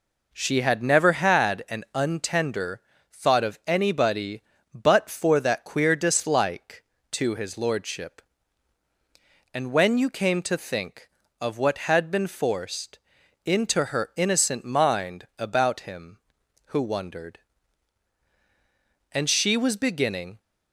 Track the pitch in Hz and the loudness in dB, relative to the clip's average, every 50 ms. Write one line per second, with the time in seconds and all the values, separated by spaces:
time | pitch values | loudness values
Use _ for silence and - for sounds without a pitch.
0 | _ _ _ _ _ _ _ - - - 135 131 123 135 120 110 120 127 143 156 | _ _ _ _ _ _ _ -8 -4 -2 0 0 2 0 0 0 2 4 4 6
1 | 160 180 160 143 170 196 185 156 120 104 98 101 - - 113 110 - _ - 135 | 6 4 2 4 2 4 4 4 4 2 0 -4 -6 -10 -10 -10 -10 _ -4 -2
2 | 139 156 165 165 - - - 170 160 143 117 104 92 90 92 - _ _ _ _ | -2 -2 -2 -4 -4 -2 -2 -2 -2 -2 -4 -4 -6 -6 -8 -12 _ _ _ _
3 | _ _ _ - - 139 131 123 113 110 104 _ _ - 170 185 202 202 175 143 | _ _ _ -2 2 4 4 4 2 0 -6 _ _ -2 0 0 0 0 2 2
4 | 123 113 104 107 101 101 104 110 _ _ _ _ _ _ - 120 _ 151 180 220 | 2 2 2 -2 -4 -6 -8 -12 _ _ _ _ _ _ -20 0 _ 4 4 4
5 | - - - - - 160 156 147 127 127 117 - _ - - 151 151 160 160 143 | 2 -2 -10 -2 2 4 4 4 4 2 0 0 _ -6 -2 0 2 2 2 2
6 | 175 170 165 - - 156 151 127 104 92 90 - _ - - - _ _ _ _ | 0 0 0 0 0 2 2 2 2 0 -2 -10 _ -20 -20 -20 _ _ _ _
7 | _ _ - - 135 120 107 101 104 95 - 113 117 117 113 107 92 - - - | _ _ -4 -2 -2 -2 0 -2 -6 -8 -6 -4 -2 -2 -2 -2 -4 -8 -10 -10
8 | 87 82 _ - _ _ _ _ _ _ _ _ _ _ _ _ _ _ _ _ | -12 -14 _ -20 _ _ _ _ _ _ _ _ _ _ _ _ _ _ _ _
9 | _ _ _ _ _ _ _ _ _ _ - 123 131 127 127 151 175 214 233 247 | _ _ _ _ _ _ _ _ _ _ -10 -8 -8 0 2 4 4 4 4 2
10 | 262 269 - - 196 185 180 180 175 - 180 165 - - 131 110 95 87 _ - | 0 0 -2 0 0 0 0 0 0 -2 -4 -4 -4 -4 -4 -4 -4 -6 _ -20
11 | - _ _ _ _ _ _ _ 120 120 110 117 131 139 143 - - - 160 170 | -20 _ _ _ _ _ _ _ -6 -6 -4 0 0 0 0 -2 0 2 2 2
12 | 165 160 175 196 196 180 - - 151 123 104 92 90 - - - - - - _ | 2 0 -4 -4 -4 -4 -4 -4 -2 -2 -2 -2 -6 -8 -10 -12 -12 -14 -18 _
13 | _ _ _ _ _ _ _ _ _ 160 180 208 226 - - 175 143 - - 123 | _ _ _ _ _ _ _ _ _ 0 0 0 0 0 0 -2 -2 0 -2 -4
14 | 110 - _ - 175 196 190 165 - - 135 117 - 123 127 143 156 147 120 101 | -4 -4 _ -2 0 0 2 0 0 0 -2 -6 -6 -2 2 2 4 4 2 0
15 | 92 90 90 90 - _ _ - 113 110 104 127 127 127 117 - - - 92 87 | -4 -8 -10 -14 -18 _ _ -10 -10 -2 2 2 2 2 0 -4 -10 -12 -14 -14
16 | 85 85 98 _ _ _ _ _ _ _ _ _ _ _ - 147 131 107 107 101 | -14 -18 -20 _ _ _ _ _ _ _ _ _ _ _ -4 -4 -2 -2 -4 -4
17 | 95 90 - 87 82 85 - - _ _ _ _ _ _ _ _ _ _ _ _ | -6 -8 -12 -12 -14 -14 -16 -20 _ _ _ _ _ _ _ _ _ _ _ _
18 | _ _ _ _ _ _ _ _ _ _ _ _ _ _ _ _ _ _ _ _ | _ _ _ _ _ _ _ _ _ _ _ _ _ _ _ _ _ _ _ _
19 | _ _ - 139 147 147 - - - 208 220 233 240 262 214 208 269 254 180 143 | _ _ -4 -4 0 0 0 0 2 2 2 2 2 0 0 0 -2 -2 0 0
20 | 135 113 98 90 87 90 101 - _ _ _ _ _ _ | 0 0 0 -6 -8 -10 -14 -20 _ _ _ _ _ _